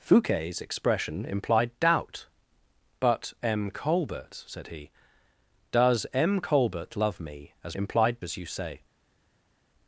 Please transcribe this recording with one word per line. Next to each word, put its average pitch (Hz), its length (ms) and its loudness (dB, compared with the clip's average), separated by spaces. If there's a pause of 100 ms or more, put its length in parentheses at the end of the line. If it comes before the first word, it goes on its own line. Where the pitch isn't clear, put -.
Fouquet's 90 600 4
expression 98 640 -2
implied 113 540 0
doubt. - 460 0 (760)
"But 120 420 0
M. 104 300 -2
Colbert?" 131 760 -4
said - 200 -12
he; 76 240 -12 (800)
"does 123 420 4
M. 185 280 2
Colbert 107 560 0
love 104 220 0
me 73 340 -12 (100)
as - 140 -8
implied 113 520 0
as - 140 -8
you 87 100 -8
say?" 80 340 -8 (1080)